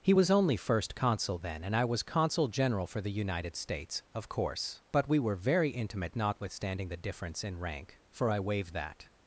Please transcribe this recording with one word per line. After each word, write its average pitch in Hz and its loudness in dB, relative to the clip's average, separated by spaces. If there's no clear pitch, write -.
He 190 8
was 185 6
only 190 6
First - 0
Consul 107 0
then, 80 -6
and 98 -2
I 117 4
was 120 0
Consul 160 0
General 110 0
for 104 -6
the 101 -4
United 95 -2
States, - -6
of 113 -8
course; - -4
but 143 2
we 151 4
were 110 2
very 139 2
intimate, 101 -4
notwithstanding 98 -2
the 85 -4
difference 87 -6
in 95 -6
rank, 80 -8
for 120 0
I 104 2
waived 95 -2
that. 78 -8